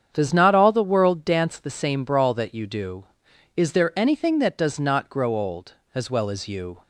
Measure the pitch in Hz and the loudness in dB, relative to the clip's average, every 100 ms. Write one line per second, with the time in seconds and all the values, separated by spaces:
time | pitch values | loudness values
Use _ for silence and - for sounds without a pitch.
0 | _ - 143 175 185 196 208 226 190 196 | _ -4 0 4 4 6 4 4 0 4
1 | 185 170 151 165 165 - 143 - 151 139 | 4 2 0 0 0 -6 -14 -6 -4 -2
2 | 131 139 131 117 110 113 104 107 95 92 | 0 2 2 0 -4 -6 -6 -6 -6 -10
3 | 101 _ _ _ _ - 165 185 170 - | -16 _ _ _ _ -2 0 2 0 0
4 | 247 302 330 320 226 - 156 143 143 139 | 0 0 0 0 0 0 -4 0 0 -2
5 | - 139 123 110 98 87 - _ _ 131 | -2 -4 -2 -2 -4 -8 -14 _ _ -8
6 | 123 123 104 101 - 98 90 87 | -4 -4 -4 -6 -8 -8 -8 -12